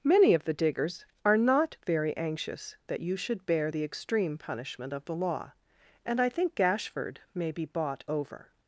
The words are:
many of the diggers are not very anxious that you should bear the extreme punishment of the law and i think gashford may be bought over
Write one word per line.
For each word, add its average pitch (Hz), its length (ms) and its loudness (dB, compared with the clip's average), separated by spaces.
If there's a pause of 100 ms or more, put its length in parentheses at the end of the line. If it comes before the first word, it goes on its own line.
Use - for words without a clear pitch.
many 330 300 8
of 156 120 2
the 160 80 0
diggers 156 520 -2 (180)
are 208 140 6
not 262 480 2
very 156 320 0
anxious - 580 -6 (120)
that 156 140 -4
you 175 180 -4
should 208 280 -6
bear 156 240 2
the 156 160 -2
extreme 156 540 -2
punishment 135 560 -8
of 139 140 -8
the 165 80 -6
law 170 380 -4 (520)
and 240 160 -2
i 247 80 2
think 339 260 -2
gashford 180 680 -2 (120)
may 170 180 -2
be 160 140 -6
bought 151 420 -4
over 147 420 -6 (180)